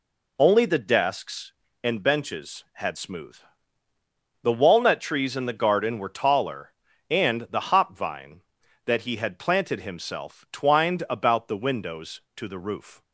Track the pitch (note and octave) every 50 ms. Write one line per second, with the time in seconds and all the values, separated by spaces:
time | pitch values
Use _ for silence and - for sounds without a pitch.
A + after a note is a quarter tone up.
0 | _ _ _ _ _ _ _ - C#3 E3+ G3+ A3+ A#3+ F3+ E3 C#3+ G#2 F#2 A#2+ G#2
1 | F2 F#2 G2 - - - - - - - _ _ _ _ _ _ - A#2+ A#2 G#2+
2 | F#2 C#3 D3 D3+ C#3 - - D#2+ C#2+ - - - _ _ _ - G#2 F#2 E2+ -
3 | - - F#2+ E2+ D2 A#1 - - _ _ _ _ _ _ _ _ _ _ _ _
4 | _ _ _ _ _ _ _ _ - A#2+ A#2 A#2 C3+ D#3+ G3+ A#3 A#3+ A3+ E3 -
5 | - - D#3+ C#3+ C3+ C3 A#2+ C3 B2+ B2 A#2 A2 A#2+ G#2+ G#2 G2+ G2+ A2+ A#2+ G#2+
6 | F#2+ F#2+ _ - - C#3 C#3+ C3+ G#2+ E2 C#2+ C#2 D2 _ _ _ _ _ _ _
7 | _ _ D#3+ F#3+ F#3 B2+ A#2 A#2 A#2 - A2+ G#2+ - - F3+ F#3+ F3+ - G2+ -
8 | G2 E2 D2 C#2 C2+ C#2+ D#2 F2 _ _ _ _ _ _ _ _ _ - A#2 A2+
9 | - B2 A#2 G#2 A#2 G#2+ F2+ _ - - F3+ G3 F#3 - - G2+ G#2 G2+ F2+ D#2+
10 | - - F#2+ D#2 C#2+ D2 - _ _ _ - - - C#3+ D3 D3+ D#3+ F3 F3+ E3+
11 | E3 - B2+ G#2 - A#2+ A#2 A2+ _ - A2+ G2 A2+ C3+ C3+ A2+ F2+ E2+ E2 D#2+
12 | D#2+ - - - _ _ _ - - G2 F#2+ F#2 F2 G#2 G2+ - - - - _
13 | _ _